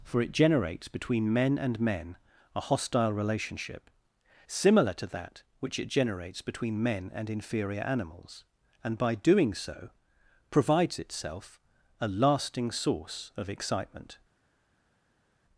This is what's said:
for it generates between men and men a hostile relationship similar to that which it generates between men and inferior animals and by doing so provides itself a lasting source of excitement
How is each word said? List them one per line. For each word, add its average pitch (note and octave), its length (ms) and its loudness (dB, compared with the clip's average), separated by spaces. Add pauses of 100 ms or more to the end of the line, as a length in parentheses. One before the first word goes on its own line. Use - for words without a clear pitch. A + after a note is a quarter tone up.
for - 180 0
it A#2 100 0
generates C3+ 560 4
between A2 460 0
men C3 240 4
and A#2+ 220 -2
men F#2 380 -2 (380)
a - 60 0
hostile A#2 520 2
relationship - 760 -4 (580)
similar F#3 480 6
to - 120 -8
that - 360 -12 (160)
which C3+ 200 -6
it A2+ 100 -6
generates F#2+ 520 -2
between A2 420 -4
men G2 300 -2
and A2 160 -6
inferior G#2+ 520 -4
animals F2+ 640 -6 (380)
and A2+ 140 -4
by A#2 160 2
doing D3+ 400 4
so - 360 -12 (600)
provides D#3 480 4
itself - 600 -10 (400)
a A#2 80 -2
lasting A#2+ 640 0
source - 640 -4
of G2+ 140 -6
excitement - 720 -6 (1400)